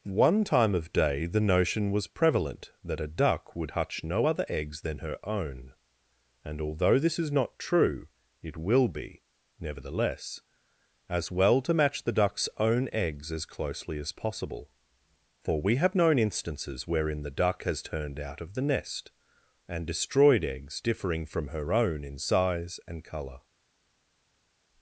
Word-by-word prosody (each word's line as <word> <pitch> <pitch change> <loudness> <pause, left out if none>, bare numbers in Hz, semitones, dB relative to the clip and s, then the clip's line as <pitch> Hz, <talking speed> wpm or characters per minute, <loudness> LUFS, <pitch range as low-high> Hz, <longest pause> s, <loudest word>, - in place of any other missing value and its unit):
One 155 - +4
time 115 - +4
of 85 -2 -2
day 75 +1 +2
the 110 +5 +1
notion 100 +1 +3
was 105 -1 0
prevalent 160 -1 +1
that - - -4
a - - -2
duck 75 +2 0
would 80 -4 -5
hutch - - -3
no - - +1
other - - +1
eggs 75 0 -4
than 80 -4 -5
her - - -6
own; 70 - -5 0.7
and 75 +1 -7
although 75 +10 +3
this 160 +2 +1
is 165 -3 -1
not 140 -5 0
true, - - +2 0.4
it - - -9
will 115 +10 +4
be, 75 -4 -10 0.4
nevertheless, 70 -4 -4 0.7
as 85 0 -2
well 100 +8 +5
to 170 - +1
match 150 -4 +2
the - - 0
duck's 100 -3 +2
own 115 +4 +2
eggs 80 -7 -2
as 80 -1 -4
closely 80 - -6
as 75 +3 -4
possible; 110 0 -6 0.7
for 75 - -1
we 110 +5 +3
have 185 +6 +2
known 165 -6 +5
instances 75 - -2
wherein 75 -3 -1
the 75 - -6
duck 90 +6 0
has - - -2
turned 75 -2 -6
out 75 0 -8
of 85 +3 -10
the 130 - -3
nest 140 0 -2 0.6
and 85 -1 -6
destroyed 135 - +5
eggs 70 +2 -6
differing 90 -8 -2
from 75 -1 -4
her 75 0 -5
own 105 -10 +2
in 70 -1 -10
size 85 +2 0
and 80 -1 -11
colour. - - -9
85 Hz, 160 wpm, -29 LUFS, 75-115 Hz, 0.7 s, well